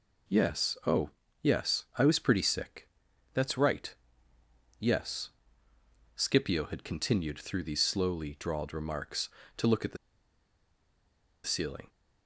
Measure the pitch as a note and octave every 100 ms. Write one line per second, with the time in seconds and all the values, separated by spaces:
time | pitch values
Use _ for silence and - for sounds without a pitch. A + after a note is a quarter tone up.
0 | _ _ _ G3+ E2+ D#2+ - - - D#2+
1 | D2 _ _ _ D3+ G2 - - - -
2 | C#3 D#3+ - G2+ - - - - _ _
3 | _ _ _ - C3+ - C#3 - - -
4 | _ _ _ _ _ _ _ _ A#2 G#2+
5 | - - - _ _ _ _ _ _ _
6 | _ - - C3+ - E2 D2 C#2+ - E2
7 | - F#2+ D#2 C#2+ - F#2+ D#2 D2+ F#2 G2
8 | F#2 E2+ D2+ D2 F2 D#2 D2 D#2 D#2 D2
9 | - - - - - - A#2 A2 - -
10 | _ _ _ _ _ _ _ _ _ _
11 | _ _ _ _ - - D2+ C#2 - _
12 | _ _